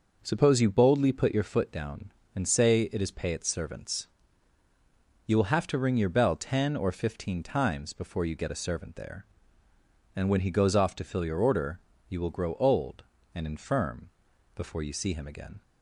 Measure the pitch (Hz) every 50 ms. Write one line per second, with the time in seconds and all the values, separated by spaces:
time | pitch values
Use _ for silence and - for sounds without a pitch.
0 | _ _ _ _ _ - - 107 147 143 139 120 120 104 95 - 120 131 143 139
1 | 139 135 131 - 139 - - 107 98 - - 120 - - - 82 73 73 71 -
2 | 98 101 _ _ _ _ _ 95 90 - - - 120 117 113 113 110 - - 107
3 | 98 - - - - 90 82 76 - - - 87 82 73 67 - - - - -
4 | - _ _ _ _ _ _ _ _ _ _ _ _ _ _ _ _ _ _ _
5 | _ _ _ _ _ - 110 110 101 95 143 170 180 - - 135 131 131 127 120
6 | 104 92 85 120 120 95 80 - - - 135 135 139 147 147 123 - 95 - -
7 | - 110 - - - 104 92 85 82 - - 139 135 - 78 69 73 - - -
8 | 90 - - 98 87 82 80 - 82 76 - - - 90 85 80 - - - -
9 | - - - 98 - _ _ _ _ _ _ _ _ _ _ _ _ _ _ _
10 | _ _ _ 95 95 98 98 95 95 98 80 104 98 98 92 104 95 90 - -
11 | - - - 95 87 80 80 85 107 131 123 87 71 71 90 - _ _ _ _
12 | _ _ 92 87 85 85 78 - 90 82 80 - 127 135 127 90 67 - - -
13 | - _ _ _ _ _ _ 87 80 76 76 - - - 135 135 95 67 58 62
14 | - - _ _ _ _ _ _ _ _ _ - 85 - - 82 78 73 73 -
15 | - 101 85 78 71 73 71 - - - 95 101 _ _ _ _